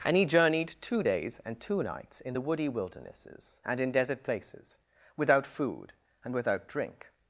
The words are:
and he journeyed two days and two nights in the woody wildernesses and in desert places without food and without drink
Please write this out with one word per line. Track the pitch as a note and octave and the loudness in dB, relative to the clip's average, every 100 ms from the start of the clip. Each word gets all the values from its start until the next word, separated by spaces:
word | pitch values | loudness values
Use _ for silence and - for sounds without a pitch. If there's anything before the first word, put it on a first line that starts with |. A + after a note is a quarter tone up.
and | - F3+ | 4 4
he | |
journeyed | F3 E3 E3 D#3+ E3 - | 6 6 6 4 -2 -8
two | - A#3+ | -4 0
days | C#3+ F#2 - - | 2 0 -2 -8
and | A2 A#2 | -10 -10
two | - G3+ | -4 -2
nights | A2 B1 - - | -2 -6 -12 -12
in | C3+ | -6
the | B2 | -4
woody | C#3 D#3+ D3+ | -2 -2 0
wildernesses | A#2 F#2 - G1+ - - - - - | -2 -6 -8 -16 -16 -18 -18 -20 -10
and | - B2 | -4 0
in | C3 | 2
desert | C3 B2+ C3+ | 2 2 -2
places | - G#2+ - - - - _ _ - - | -2 -4 -6 -18 -20 -20 _ _ -16 -2
without | D3 C#3 C3+ | 6 6 4
food | - C3 C2 G1+ _ _ _ | -4 -2 -4 -12 _ _ _
and | - | -4
without | B2+ A#2 G2 - | 0 2 0 -2
drink | D3 G#2 - - _ | -6 -6 -8 -20 _